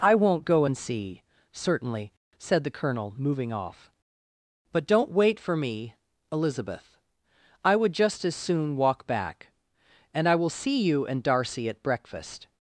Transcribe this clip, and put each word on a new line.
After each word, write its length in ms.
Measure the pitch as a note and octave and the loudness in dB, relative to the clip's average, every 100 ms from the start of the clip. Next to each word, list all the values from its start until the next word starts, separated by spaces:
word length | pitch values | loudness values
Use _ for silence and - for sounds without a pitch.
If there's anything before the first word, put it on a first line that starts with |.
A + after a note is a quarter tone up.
"I 120 | F#3+ | 6
won't 300 | A3 G3+ E3+ | 6 4 2
go 200 | C#3+ E3 | 2 4
and 140 | C#3+ C3 | 4 0
see, 460 | - A#2 G2 F2+ _ _ _ | -4 -6 -6 -12 _ _ _
certainly," 600 | - - D#3 B2 A2+ G#2 _ _ _ | -6 -2 -2 -2 -6 -8 _ _ _
said 260 | - E3+ | 0 0
the 60 | D3 | 0
Colonel, 440 | - D3 A#2+ G#2 G#2+ | -4 -2 -2 -4 -4
moving 340 | C#3 C#3 A#2 | -2 -2 -4
off; 400 | A2 F2+ - _ _ _ _ _ _ _ _ _ | -6 -8 -14 _ _ _ _ _ _ _ _ _
"but 140 | E3+ D3 | -4 2
don't 240 | G#3+ D4 | 2 4
wait 260 | F#3 G#3+ G#3+ | 4 4 2
for 200 | - E3 | -2 -2
me, 380 | C3+ A2 A2+ _ _ _ _ | -2 -6 -10 _ _ _ _
Elizabeth. 640 | D#3 D#3 B2+ G2+ F2 _ _ _ _ _ _ _ _ F#3 | -2 -2 -2 -8 -10 _ _ _ _ _ _ _ _ 2
I 100 | G#3 | 4
would 160 | A3 | 2
just 320 | E3 G#3+ - | 2 0 0
as 100 | F3+ | -4
soon 440 | - - E3+ D3+ C#3 | -4 -2 0 0 2
walk 280 | C3+ C3+ - | 0 0 -4
back, 420 | A2+ F2+ - - _ _ _ _ _ _ | -4 -4 -10 -20 _ _ _ _ _ _
and 120 | D#3 E3 | -2 2
I 100 | E3+ | 2
will 120 | E3+ | 0
see 340 | - C4+ C#4 | -2 -2 0
you 240 | F#3+ D3 B2+ | 2 2 0
and 160 | C3 | -2
Darcy 460 | B2+ B2+ A#2+ - A2+ | 0 0 0 -6 -6
at 160 | G#2+ | -4
breakfast." 640 | C#3 A#2+ - E2+ - - - _ | -4 -4 -6 -14 -14 -18 -20 _